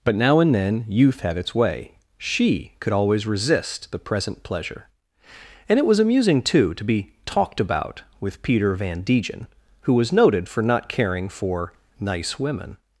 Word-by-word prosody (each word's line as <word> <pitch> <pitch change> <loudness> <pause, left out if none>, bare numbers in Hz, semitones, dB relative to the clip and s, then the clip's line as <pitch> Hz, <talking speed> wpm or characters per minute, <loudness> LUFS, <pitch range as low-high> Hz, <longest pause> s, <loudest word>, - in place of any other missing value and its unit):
But 120 -3 +2
now 135 +8 +5
and 165 -4 +5
then 105 +2 0
youth 130 +6 +3
had 85 0 -3
its 90 - -5
way - - -1 0.2
she - - 0
could 115 - -3
always 100 +2 +1
resist 110 +9 -1
the - - -6
present - - -5
pleasure. - - -8 0.8
And - - +4
it 300 - +3
was 215 0 +4
amusing, 220 - +4
too, 120 - +3
to - - -10
be 105 -2 -2
"talked - - -1
about" - - -3 0.2
with 100 -1 -8
Peter 105 -6 +1
Van 90 -3 -6
Degen, 120 0 -1 0.3
who 130 - +1
was 120 -1 +2
noted 185 - +5
for 115 - -3
not 120 +1 +1
caring 95 -6 -2
for 90 -3 -5 0.3
"nice 95 -5 -4
women." 140 -1 -6
110 Hz, 170 wpm, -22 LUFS, 95-130 Hz, 0.8 s, now